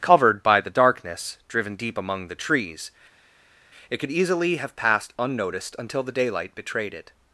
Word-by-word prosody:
Covered 140 - +7
by 105 -1 +7
the 100 - -10
darkness, 120 -7 +2
driven 105 -3 -2
deep 115 +2 -6
among 95 -1 -5
the 90 - -11
trees, 110 - -1 1.0
it - - -1
could 145 -2 -6
easily 175 -1 +2
have 140 -4 -7
passed 110 -2 +2
unnoticed 120 -7 -3
until 120 +3 -4
the 130 0 -8
daylight 125 -2 -2
betrayed - - -5
it. - - -15
115 Hz, 165 wpm, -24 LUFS, 100-140 Hz, 1.0 s, Covered